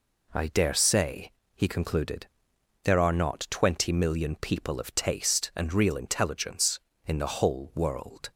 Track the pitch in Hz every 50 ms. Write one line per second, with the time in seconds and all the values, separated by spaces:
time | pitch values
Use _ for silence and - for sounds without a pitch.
0 | _ _ _ _ _ _ - 73 78 76 - 98 85 73 71 - - - - 107
1 | 82 69 62 - - - _ _ _ _ _ _ 104 92 - 87 85 - - 80
2 | 73 - - - - _ _ _ _ _ _ _ _ _ _ _ _ - 95 90
3 | 87 85 85 85 85 73 - - - _ - - - 95 85 - - - 85 87
4 | 85 80 80 82 80 73 78 _ - - 95 - - - 73 62 - - _ -
5 | - - - - - - - - - - _ - 87 80 82 104 107 95 73 67
6 | 64 - - - - 82 - - - - - - - - - - _ _ _ _
7 | _ - 80 73 73 69 - - - 87 65 65 69 78 _ - 82 76 65 64
8 | - - - - - - _